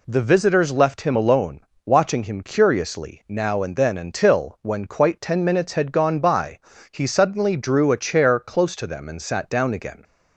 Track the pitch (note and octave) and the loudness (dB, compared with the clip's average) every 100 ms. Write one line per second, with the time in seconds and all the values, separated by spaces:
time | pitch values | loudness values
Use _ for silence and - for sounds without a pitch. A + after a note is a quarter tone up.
0 | - B2 A#2 F#3 G3+ F#3 D#3+ C3+ C#3 - | -2 -2 4 4 4 2 2 2 2 2
1 | D3+ A#2+ A2 C3 F2 C#2 _ _ - C#3 | -2 2 4 2 0 -8 _ _ 2 2
2 | D#3+ B2+ G#2 G2+ - - G#3+ A2 D#2+ - | 2 -4 -6 -10 -6 2 2 2 -4 -8
3 | D2+ D#2+ - G#2 G#2+ G#2 F#2 F#2 C3 F#2 | -12 -16 -10 -4 -2 -2 -2 0 0 -2
4 | F2 - G3+ G#2 D2 - G#2+ G#2 G2 - | -8 0 2 2 -2 -10 -6 -6 -6 0
5 | D3+ - - F3 F3 F3+ F3 - C#3+ D#3+ | 0 0 -4 -2 0 0 -2 -4 -2 0
6 | D#3 D#3 E3+ B2+ D2+ E2+ _ - - - | 0 0 0 0 -4 -12 _ -20 -18 -6
7 | C#3 - G3 G3+ G3+ E3+ C3 C#3 D3 A#2+ | -2 2 2 0 -2 -2 0 2 2 0
8 | - D#3+ C3+ A#2+ - - F3 - F#2 D2 | 0 2 2 2 -2 -2 -2 -4 -10 -10
9 | D2+ E2+ - A2 - A#2+ C3 G2+ - - | -10 -12 -6 -6 -4 -2 -2 -4 -10 -16
10 | _ _ _ | _ _ _